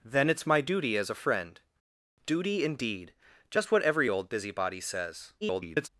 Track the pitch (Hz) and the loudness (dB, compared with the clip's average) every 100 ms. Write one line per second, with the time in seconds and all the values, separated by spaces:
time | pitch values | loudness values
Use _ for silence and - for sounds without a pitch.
0 | 113 139 147 160 156 151 139 190 135 104 | 0 2 4 2 2 2 2 -2 0 0
1 | 98 - 151 107 82 - _ _ _ _ | 0 -2 0 0 -2 -14 _ _ _ _
2 | _ _ - 160 185 202 151 143 117 98 | _ _ -4 -2 0 0 -2 -2 -4 -6
3 | 87 _ _ - _ 220 208 214 156 156 | -10 _ _ -20 _ -2 4 4 4 4
4 | 127 95 92 110 101 98 92 92 - 95 | 2 2 0 -4 -4 -2 -4 -4 -6 -6
5 | 87 80 - _ 214 95 85 110 - | -6 -10 -20 _ -4 -2 -2 -4 -4